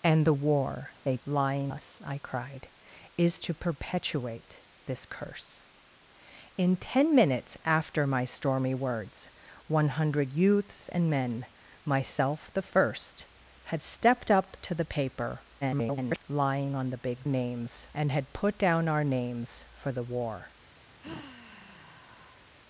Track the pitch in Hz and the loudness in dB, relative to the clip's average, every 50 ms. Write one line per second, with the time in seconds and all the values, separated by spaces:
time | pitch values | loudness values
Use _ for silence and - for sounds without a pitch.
0 | - 170 160 160 151 160 147 139 143 151 147 143 131 143 139 131 139 - - - | 4 6 6 6 6 4 4 4 4 2 4 4 2 0 -2 -6 -10 -12 -16 -4
1 | - 139 131 123 - 143 143 143 139 135 139 139 139 139 135 143 - - - - | -2 -2 -2 0 -2 -2 0 2 2 2 0 -2 -2 -4 -4 -6 -10 -14 -16 -12
2 | - 147 143 143 - - - 123 123 135 139 135 - - - - - - - - | -8 -8 -8 -8 -6 -6 -6 -6 -6 -6 -12 -14 -16 -16 -20 -20 -20 -20 -20 -20
3 | - - - - 170 170 - - - - 160 - - 175 151 - - - - 175 | -20 -10 0 2 2 2 2 -2 -6 -6 -6 -2 -2 -4 -4 -4 -6 -4 -4 -4
4 | - - - 143 120 120 113 117 - - - - - - - - - - 131 - | -2 -2 -4 -2 -4 -4 -8 -10 -12 -18 -20 -20 -20 -20 -20 -14 -8 -6 -6 -6
5 | - - - - - - - - - - - - - - - - - - - - | -6 -12 -10 -12 -10 -12 -12 -12 -12 -12 -14 -14 -18 -20 -20 -20 -20 -20 -20 -20
6 | - - - - - - - - - - - - 180 180 185 180 - - - 262 | -20 -20 -20 -20 -20 -20 -20 -20 -20 -12 -4 0 2 2 2 2 -2 -2 2 2
7 | 285 330 311 262 196 147 131 117 - - - - - 160 160 160 156 - - 156 | 4 6 6 6 6 6 4 0 -2 -8 -18 -6 0 2 2 2 2 0 -2 0
8 | 143 139 135 127 127 123 - - - 139 131 131 131 131 131 127 135 127 120 113 | 2 2 2 0 0 -2 -6 -2 0 0 2 2 0 0 0 -2 -2 -2 -2 -2
9 | 101 - - - - - - - - - - - - - 156 156 151 147 123 151 | -4 -8 -12 -18 -18 -18 -20 -20 -20 -20 -20 -20 -6 0 2 2 2 2 2 2
10 | 156 151 143 147 143 127 135 156 185 202 202 202 202 - - - - - - 175 | 0 2 2 0 0 0 2 4 4 6 6 4 2 -2 -12 -14 -12 -4 0 0
11 | 170 160 151 135 127 123 117 117 120 - - - - - - - - 147 139 135 | 2 2 2 2 0 0 -2 -4 -6 -10 -16 -20 -20 -20 -20 -10 -2 0 0 0
12 | 131 - - - 135 135 151 156 - - - 196 185 - - - 151 113 104 - | 0 -2 0 0 0 0 0 -4 -8 -4 -4 -4 -4 2 4 4 4 4 0 -6
13 | - - - - - - - - - - - - - - 165 156 - - - - | -10 -10 -10 -12 -12 -12 -20 -20 -20 -20 -20 -20 -8 -6 -6 -4 -4 -4 -4 4
14 | - 226 254 - - - 208 190 185 - - - - - 175 156 165 - - 151 | 4 4 4 4 4 4 4 4 4 0 -12 -12 -6 -4 -2 -2 -2 -2 0 -2
15 | 135 131 - - 120 120 123 117 - - - - 139 131 127 117 117 117 139 131 | -2 -2 -2 -4 -4 -4 -4 -8 -14 -20 -8 -4 -2 0 0 0 0 0 0 -2
16 | 127 120 - - - - 143 147 139 135 135 143 139 139 139 135 131 127 127 123 | 0 -2 -2 -4 -4 -4 0 0 2 2 2 0 -2 -2 -2 -2 -2 -4 -4 -4
17 | - 127 123 127 131 147 135 127 123 123 123 120 117 117 - - - - - 147 | -4 -6 -6 -4 -2 0 0 0 0 -2 -4 -6 -6 -6 -8 -10 -12 -8 -4 -2
18 | 151 147 135 151 131 - - - - 208 208 - 202 180 165 165 165 160 151 151 | -2 0 0 -2 -4 -4 -6 -2 -2 -2 0 2 2 2 2 2 2 0 0 0
19 | 147 143 131 127 123 123 120 120 117 - - - - - - - - 143 123 127 | 2 2 0 0 -2 -2 -4 -6 -6 -8 -8 -12 -14 -16 -20 -8 -6 -4 -4 -4
20 | 120 123 123 123 120 113 107 90 - - - - - - - - - - - - | -6 -4 -4 -4 -2 -4 -6 -8 -12 -16 -20 -20 -20 -20 -20 -20 -20 -20 -20 -18
21 | - 156 - 302 - 269 247 - 117 110 104 - 101 202 - - - - - - | -14 -12 -12 -12 -12 -14 -18 -20 -20 -20 -20 -20 -20 -20 -20 -20 -20 -20 -20 -20
22 | - - - - - - - - - - - - - | -20 -20 -20 -20 -20 -20 -20 -20 -20 -20 -20 -20 -20